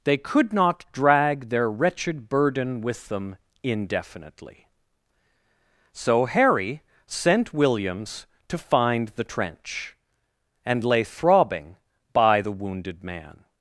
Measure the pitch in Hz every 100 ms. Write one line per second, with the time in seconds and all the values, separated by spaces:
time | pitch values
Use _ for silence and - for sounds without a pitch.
0 | - 143 - 294 226 208 180 175 - 131
1 | 143 143 147 143 117 120 117 107 175 -
2 | - 156 107 139 143 131 127 123 113 117
3 | - 101 98 95 _ _ 131 107 98 95
4 | - 90 78 - 62 - _ _ _ _
5 | _ _ _ _ _ _ _ _ _ -
6 | - 117 123 214 262 143 95 147 _ _
7 | _ - 170 214 233 151 143 113 95 90
8 | 107 - - _ _ 170 - 135 120 117
9 | 110 - 113 - 92 - - - - _
10 | _ _ _ _ _ _ - 120 117 117
11 | 110 - 165 196 143 87 76 90 _ _
12 | _ 120 110 104 104 98 101 95 92 82
13 | 92 87 76 76 _ _